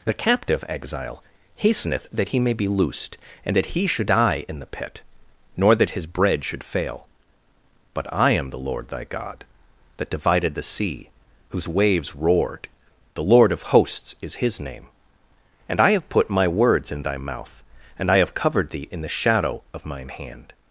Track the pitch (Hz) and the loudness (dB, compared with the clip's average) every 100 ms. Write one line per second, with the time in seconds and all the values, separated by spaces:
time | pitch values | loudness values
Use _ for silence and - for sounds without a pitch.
0 | - - 220 240 - 78 - 78 - 69 | -4 -2 0 0 0 -2 -2 -8 -6 -8
1 | 62 58 _ _ _ - 214 226 - 73 | -8 -10 _ _ _ 0 2 2 0 -2
2 | - 110 98 127 123 113 98 98 80 - | -4 -4 0 0 0 0 0 2 0 -2
3 | - - - - - 98 - 170 196 - | -10 -14 -20 -10 0 0 0 -2 0 0
4 | 101 104 117 73 - 76 - - - - | 2 4 4 0 -6 -10 -10 -10 -10 -12
5 | - - - _ _ - 98 113 107 98 | -20 -20 -20 _ _ 2 4 6 4 0
6 | 80 87 98 76 - 73 - 95 73 58 | -6 0 2 2 -4 -10 -6 -4 -4 -8
7 | - _ _ _ _ _ _ _ _ 69 | -16 _ _ _ _ _ _ _ _ -8
8 | - 90 131 98 67 64 65 60 57 62 | -6 0 2 2 -2 -6 -4 -6 -6 -10
9 | 58 - 104 - - _ _ _ _ - | -8 -8 -8 -14 -20 _ _ _ _ -8
10 | 87 90 87 90 82 76 - - 104 62 | -6 -2 2 2 2 -2 -6 -2 -4 -4
11 | - _ _ _ _ 95 87 85 104 90 | -14 _ _ _ _ -6 -2 2 4 2
12 | 73 71 80 90 67 - - _ _ _ | -2 -2 2 2 2 -6 -18 _ _ _
13 | _ - 80 120 107 85 - 123 - - | _ -4 6 6 6 2 4 4 4 -4
14 | - - - - 123 - 69 57 - _ | -8 -10 -10 -4 -2 -2 -8 -10 -20 _
15 | _ _ _ _ _ _ - 90 135 202 | _ _ _ _ _ _ -6 2 2 2
16 | - 110 - 95 92 90 120 82 73 76 | 0 0 2 2 2 2 2 2 -2 -6
17 | 71 67 69 62 - - - - - - | -6 -6 -8 -10 -12 -20 -20 -20 -20 -4
18 | 92 98 87 - 156 151 80 76 69 87 | 2 4 2 0 0 0 -2 -6 -8 -8
19 | 78 - 117 110 78 58 _ - - 67 | -8 -2 2 2 0 -4 _ -12 -8 -10
20 | 65 - 67 58 - - _ | -10 -12 -12 -14 -20 -20 _